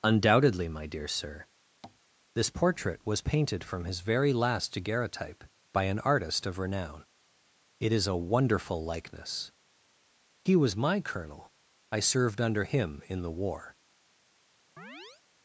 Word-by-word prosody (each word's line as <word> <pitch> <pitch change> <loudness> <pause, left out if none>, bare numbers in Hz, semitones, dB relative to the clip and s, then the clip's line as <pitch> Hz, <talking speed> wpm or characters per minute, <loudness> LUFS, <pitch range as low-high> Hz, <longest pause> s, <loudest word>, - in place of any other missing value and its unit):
"Undoubtedly, 110 -2 +6
my 75 -1 -8
dear 75 -1 -8
sir. - - -4 0.9
This - - +2
portrait 170 - 0
was 105 -1 0
painted 150 -1 0
from 90 -2 -7
his 90 0 -4
very 120 +9 +3
last 120 -3 +1
daguerreotype 105 +2 -4 0.3
by 95 -1 +2
an 95 +2 -1
artist 140 -6 +2
of 95 -1 -5
renown. 95 -5 -5 0.8
It 110 - +1
is 110 -3 +3
a 95 - 0
wonderful 105 -2 +1
likeness. 80 0 -7 0.9
He 190 - +5
was 135 - +4
my 195 - +2
Colonel 80 - -9 0.4
I 110 - -1
served 120 +1 +3
under 110 -3 +1
him 95 - -2
in 95 -1 -6
the 85 -2 -6
war. 95 0 -6
105 Hz, 130 wpm, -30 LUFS, 90-120 Hz, 0.9 s, Undoubtedly